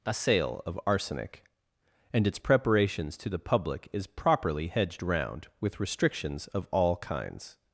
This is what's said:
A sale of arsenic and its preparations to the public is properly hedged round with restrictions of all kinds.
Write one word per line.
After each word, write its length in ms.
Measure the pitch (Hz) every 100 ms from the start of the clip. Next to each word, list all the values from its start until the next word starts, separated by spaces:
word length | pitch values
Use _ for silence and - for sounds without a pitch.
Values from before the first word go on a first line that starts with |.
A 100 | -
sale 480 | 107 - 101 65 -
of 140 | - 90 -
arsenic 560 | 101 - 67 55 - _ _ _ _ _ _ _
and 140 | 120
its 140 | 101 -
preparations 800 | - 131 120 107 101 - 76 -
to 120 | 107
the 120 | 90
public 500 | - 117 73 65 -
is 140 | 101 98
properly 640 | - 165 156 90 76 82
hedged 360 | 117 92 -
round 440 | 90 85 60 64 - _
with 180 | 104 -
restrictions 720 | 101 - 170 - 73 71 -
of 180 | 101 85
all 260 | 95 87 87
kinds. 600 | - 73 50 50 - - _